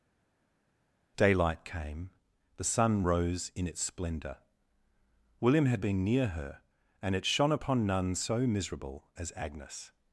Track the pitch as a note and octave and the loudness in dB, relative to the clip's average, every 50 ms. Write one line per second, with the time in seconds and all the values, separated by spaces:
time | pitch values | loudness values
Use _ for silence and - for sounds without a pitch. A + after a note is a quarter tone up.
0 | _ _ _ _ _ _ _ _ _ _ _ _ _ _ _ _ _ _ _ _ | _ _ _ _ _ _ _ _ _ _ _ _ _ _ _ _ _ _ _ _
1 | _ _ _ - G#2+ G2+ G2 F2+ E2+ E2 D#2+ - _ - - E2+ D#2 D2+ D2+ D#2+ | _ _ _ 4 4 6 6 4 2 2 0 -4 _ -12 -10 -8 -8 -8 -8 -10
2 | F2+ F#2 _ _ _ _ _ _ _ _ _ - F#2 - - - A2+ A2+ G#2+ G2+ | -10 -12 _ _ _ _ _ _ _ _ _ -8 -6 -2 2 2 4 4 4 4
3 | F#2 F2 F2 E2+ F2 F2 F2+ F2 - - _ F#2+ F2+ E2+ D#2 - - - _ - | 4 4 4 4 4 2 0 -2 -6 -8 _ -4 -4 -4 -4 -6 -8 -8 _ -6
4 | F2+ E2+ D#2+ D2+ - C#2 C2 - _ _ _ _ _ _ _ _ _ _ _ _ | -6 -4 -4 -6 -6 -10 -12 -12 _ _ _ _ _ _ _ _ _ _ _ _
5 | _ _ _ _ _ _ _ _ A#2 A#2+ C#3 D#3+ D3 C3 A#2+ G2+ F2+ G#2 G2 F#2+ | _ _ _ _ _ _ _ _ 4 4 4 6 4 2 2 2 0 0 0 2
6 | F#2 G2+ A#2 C3+ C3 G#2 E2 D#2+ C#2+ C#2 - - _ _ _ _ _ _ _ _ | 2 2 2 2 2 0 -2 -6 -8 -8 -12 -16 _ _ _ _ _ _ _ _
7 | - F#2+ F#2+ F#2+ - - - - C#3+ D3+ D#3 D3 - - C3 A#2+ G#2+ G2 F#2+ F#2 | -4 -2 -2 -2 -2 -2 0 2 2 2 0 -2 0 0 0 2 2 2 2 0
8 | F#2 F#2 F2+ - - - A2+ A#2 C3 B2+ G#2 G2+ F2 - D2+ C#2+ D2 C2+ C2+ D2 | 0 0 -2 -4 -2 -2 -2 0 0 0 0 0 -2 -4 -8 -10 -10 -12 -12 -14
9 | _ _ _ - F2 - - F2+ E2 D#2 D2 D2 C#2 - - - - - _ _ | _ _ _ -12 -10 -10 -8 -8 -10 -8 -8 -12 -14 -14 -14 -16 -16 -18 _ _
10 | _ _ | _ _